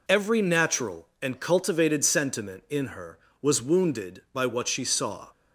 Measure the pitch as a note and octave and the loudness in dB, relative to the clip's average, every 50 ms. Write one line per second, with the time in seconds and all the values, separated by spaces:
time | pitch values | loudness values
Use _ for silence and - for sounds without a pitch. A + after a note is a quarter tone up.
0 | _ - F#3+ G#3 G3 G#3 A#3 A3+ G3+ F3+ E3+ E3 E3 D#3 - - C3 G2+ F2 E2 | _ 4 2 2 4 2 2 2 2 4 4 4 4 2 0 -2 -4 -6 -8 -12
1 | - _ _ _ - C3 B2 - - - F3 F#3 F#3 - F3+ D#3 E3 D#3 D3 D3 | -16 _ _ _ -6 -6 -6 -6 0 2 2 2 2 0 2 2 2 2 2 2
2 | A#2+ - - E3+ D3 C3+ - A#2+ G#2 G2 F#2+ F#2+ _ _ D3 C#3+ C3+ A2+ F#2 G2 | 0 2 2 2 0 -2 -4 -6 -8 -8 -12 -14 _ _ -6 -6 -4 -6 -8 -12
3 | F2+ E2 E2+ _ _ _ _ _ - C#3+ D3+ B2+ A#2 C3+ E3+ F#3 F#3 E3+ C3 A#2 | -14 -14 -16 _ _ _ _ _ 2 2 2 2 2 2 2 4 4 2 0 -4
4 | F#2+ F2+ F#2 - _ _ _ C3+ C3 B2 A2 B2 A#2+ - - - B2+ - - - | -8 -10 -14 -18 _ _ _ -2 -2 0 -2 -4 -4 -4 -4 -4 -2 -2 -2 -2
5 | C#3+ A2 F#2+ E2+ - - _ _ _ _ | -2 -4 -6 -10 -14 -20 _ _ _ _